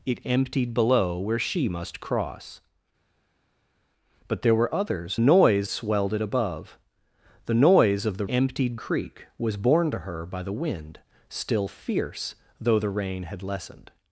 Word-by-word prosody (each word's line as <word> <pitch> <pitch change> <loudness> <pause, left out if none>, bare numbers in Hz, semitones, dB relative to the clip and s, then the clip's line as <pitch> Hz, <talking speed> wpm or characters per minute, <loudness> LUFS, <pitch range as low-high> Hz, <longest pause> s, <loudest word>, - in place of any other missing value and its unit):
It 125 -2 -4
emptied 125 -1 0
below 110 -7 +3
where 110 +5 -1
she 150 - 0
must 85 -1 -7
cross. - - -5 1.7
But - - -3
there 115 -1 +5
were 115 +1 +1
others 95 - -3
noise 115 - +6
swelled 105 -2 -1
it 105 - -1
above. 105 -7 -3 0.7
The 115 - 0
noise 115 - +6
of 105 -2 -2
the 100 - -2
emptied 125 -1 0
creek 115 - -5
was 110 -3 -2
borne 150 +10 +3
to - - -4
her 85 -3 -8
by 90 +1 -7
the 95 +1 -6
wind, 95 - -5 0.3
still 100 -3 -2
fierce, - - -4 0.2
though 110 -2 +3
the 105 -1 -2
rain 95 -2 -4
had 90 +3 -10
lessened. 95 -2 -8
110 Hz, 150 wpm, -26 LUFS, 95-125 Hz, 1.7 s, noise